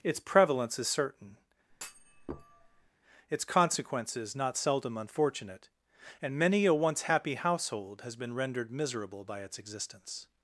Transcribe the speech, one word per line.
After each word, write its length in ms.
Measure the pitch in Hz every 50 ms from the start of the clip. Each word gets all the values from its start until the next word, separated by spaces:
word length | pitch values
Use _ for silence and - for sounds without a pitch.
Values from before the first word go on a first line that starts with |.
| -
Its 160 | 175 151 -
prevalence 600 | - - - 196 190 156 139 127 120 113 - -
is 80 | 120
certain, 500 | - - - 143 127 - _ 107 98 98 _ _ _ _ _ _ _ - _ - - - - - _ _ - - - - - - - - _ - - _ _ _ _ _ _ _ _ - - _
its 160 | _ 156 139 -
consequences 920 | - - 185 175 165 - - 135 - - 123 110 - - 123 113 104 -
not 200 | 135 135 131 123
seldom 400 | - - 151 139 139 - 123 113
unfortunate, 720 | 110 110 107 - 151 151 139 - - 110 98 92 - - _ _ _ _ _ _ _ - - - -
and 180 | - 135 135 143
many 280 | 165 185 196 208 202
a 80 | 190 160
once 280 | 151 160 160 156 -
happy 340 | - - 160 151 - 156 135
household 680 | - - 175 175 170 - - 123 107 98 95 101 104
has 120 | 113 123 117
been 200 | 117 127 117 120
rendered 360 | 127 131 131 123 123 117 110
miserable 540 | 123 139 151 135 123 113 104 95 101 101 101
by 160 | 101 104 101
its 180 | 98 95 - -
existence. 680 | 101 104 104 104 - - - 101 _ - - - - _ _ _